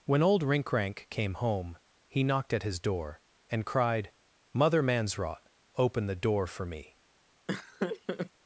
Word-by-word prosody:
When 140 +2 +5
Old 200 +2 +6
Rinkrank 130 -8 +1
came 100 -4 -2
home, 90 -4 -2 0.3
he 135 - +1
knocked 135 -1 +1
at 110 -4 +1
his 100 -4 -3
door, 85 -6 -3 0.3
and 110 -2 -1
cried, 115 -5 +2 0.4
"Mother 155 +5 +5
Mansrot, 120 -7 0 0.4
open 125 -4 +2
the 95 - -2
door 100 0 +1
for 90 +3 -7
me." 80 -4 -11
110 Hz, 135 wpm, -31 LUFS, 95-135 Hz, 0.4 s, Old